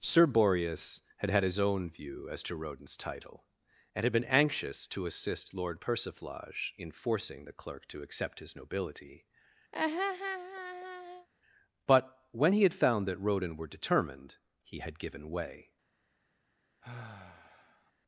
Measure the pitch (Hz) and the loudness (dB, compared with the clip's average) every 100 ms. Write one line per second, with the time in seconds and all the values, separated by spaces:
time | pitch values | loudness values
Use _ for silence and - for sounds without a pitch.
0 | - 165 165 113 104 90 85 80 - - | 8 8 8 8 6 4 2 -2 -2 -4
1 | _ _ 98 101 92 92 101 98 87 80 | _ _ 2 4 4 2 2 2 -2 -8
2 | 71 71 71 80 - 82 78 71 71 - | -10 -8 -6 -6 -6 -4 -6 -6 -8 -6
3 | - 69 - - _ _ _ _ _ 104 | -6 -8 -12 -20 _ _ _ _ _ -2
4 | 113 113 120 131 151 - 71 - - 101 | 2 2 4 4 4 2 -2 -4 -2 -2
5 | 87 - - 87 - 95 90 85 - 117 | 0 0 0 -2 -4 -2 -2 -2 -2 0
6 | - - 76 71 - - - - 82 - | -2 -6 -10 -10 -10 -8 -8 -8 -10 -6
7 | 120 107 - 69 73 - - 69 - 76 | 0 0 0 -8 -14 -12 -10 -10 -10 -10
8 | 73 - 82 - 78 - 65 98 87 71 | -4 -2 -4 -6 -10 -10 -6 -4 -4 -6
9 | 69 73 _ _ _ _ _ - 311 330 | -16 -20 _ _ _ _ _ -4 -4 -2
10 | 392 370 392 381 359 381 370 359 370 370 | -4 -4 -6 -8 -10 -12 -10 -10 -12 -12
11 | 359 359 359 _ _ _ _ _ - 131 | -14 -18 _ _ _ _ _ _ 4 4
12 | - _ _ 113 156 208 190 - 139 113 | 4 _ _ 2 4 6 4 6 4 4
13 | 95 90 101 98 90 80 80 78 - 175 | 0 0 2 2 0 -4 -8 -8 2 2
14 | 80 67 67 - _ _ _ 78 80 76 | 2 -6 -16 -20 _ _ _ -10 -10 -8
15 | 82 78 76 85 76 69 - _ _ _ | -8 -8 -6 -4 -4 -10 -20 _ _ _
16 | _ _ _ _ _ _ _ _ 123 120 | _ _ _ _ _ _ _ _ -16 -14
17 | 113 101 90 87 - - _ _ _ _ | -14 -16 -18 -20 -20 -20 _ _ _ _